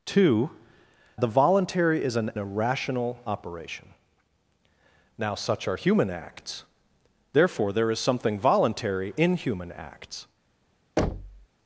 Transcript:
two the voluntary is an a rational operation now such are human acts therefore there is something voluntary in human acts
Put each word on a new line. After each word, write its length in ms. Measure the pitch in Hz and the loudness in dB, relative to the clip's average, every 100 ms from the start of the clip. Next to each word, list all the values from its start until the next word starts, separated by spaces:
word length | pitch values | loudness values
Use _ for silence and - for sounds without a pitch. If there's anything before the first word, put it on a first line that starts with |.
two 440 | - 196 180 110 147 - - _ _ _ _ - | 2 4 4 4 0 -6 -20 _ _ _ _ -2
the 60 | 120 | 0
voluntary 760 | 117 147 196 180 180 170 156 | 4 4 4 2 0 2 2
is 140 | 131 113 | 0 -2
an 140 | 110 107 | -2 -4
a 80 | |
rational 720 | 101 101 113 135 - 127 120 120 | -6 -2 -2 -2 -4 -4 -4 -6
operation 680 | 113 101 90 85 78 - 98 - _ _ _ _ _ _ _ _ _ _ _ - | -6 -6 -6 -12 -12 -14 -16 -20 _ _ _ _ _ _ _ _ _ _ _ -6
now 180 | 107 | -4
such 320 | 101 - 107 - | -4 -2 -2 -2
are 80 | |
human 340 | 92 175 208 107 | -2 2 2 0
acts 540 | 87 76 - - - - _ _ _ _ _ _ | -4 -12 -16 -16 -16 -18 _ _ _ _ _ _
therefore 400 | 135 180 - 101 | 4 4 2 0
there 180 | 98 113 | 2 0
is 80 | 113 | 2
something 400 | - 123 113 104 | 0 0 0 2
voluntary 760 | 127 202 135 - 110 95 95 123 | 4 4 2 0 -2 -2 -4 0
in 180 | 170 | 2
human 360 | 180 139 92 87 | 2 -2 -6 -8
acts 580 | 80 78 - - - - _ _ _ _ _ _ - - - - - - _ | -12 -14 -16 -18 -18 -18 _ _ _ _ _ _ -2 0 -4 -14 -20 -20 _